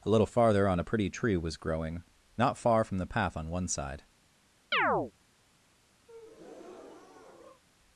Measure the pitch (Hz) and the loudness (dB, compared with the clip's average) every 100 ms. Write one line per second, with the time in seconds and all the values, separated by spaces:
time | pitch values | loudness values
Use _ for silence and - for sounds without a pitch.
0 | 104 110 98 123 117 101 98 87 82 113 | 2 2 4 4 4 6 4 2 0 0
1 | 92 - 123 90 82 80 85 80 80 82 | 0 0 0 0 -2 -6 -4 -4 -4 -8
2 | - _ _ - 123 - 120 113 110 95 | -14 _ _ -2 -2 0 2 2 2 -4
3 | 87 117 92 82 80 90 90 - 69 69 | -2 -2 -2 -4 -6 -4 -4 -6 -8 -10
4 | _ _ _ _ _ _ _ 508 349 214 | _ _ _ _ _ _ _ -2 0 0
5 | - _ _ _ _ _ _ _ _ _ | -4 _ _ _ _ _ _ _ _ _
6 | _ 453 453 - - - - - - - | _ -20 -20 -20 -20 -20 -20 -20 -20 -20
7 | - - - - - 539 _ _ _ | -20 -20 -20 -20 -20 -20 _ _ _